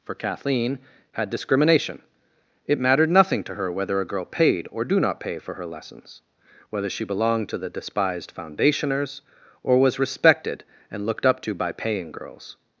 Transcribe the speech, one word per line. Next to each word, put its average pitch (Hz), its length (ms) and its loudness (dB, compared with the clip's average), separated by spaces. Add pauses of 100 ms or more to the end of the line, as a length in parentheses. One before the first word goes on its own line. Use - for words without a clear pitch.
For 98 120 -6
Kathleen 123 640 -2 (320)
had 107 180 -2
discrimination; 139 720 2 (640)
it 143 140 0
mattered 135 320 4
nothing 180 320 4
to 95 120 -8
her 92 160 -2
whether 98 300 0
a 92 60 -4
girl 95 180 -2
paid 127 460 2
or 113 120 -4
do 175 160 0
not 107 200 0
pay 90 180 -6
for 87 160 -10
her 90 120 -8
lessons, - 560 -14 (500)
whether 101 180 -2
she - 140 -6
belonged 107 460 0
to 107 80 -4
the 90 120 -6
despised 92 640 -4
foundationers 135 880 -2 (400)
or 127 160 4
was 131 220 4
respected 131 640 2 (260)
and 104 160 -6
looked 110 200 -2
up 131 160 4
to 107 120 -4
by 87 180 -4
paying 92 400 -4
girls. - 460 -14 (240)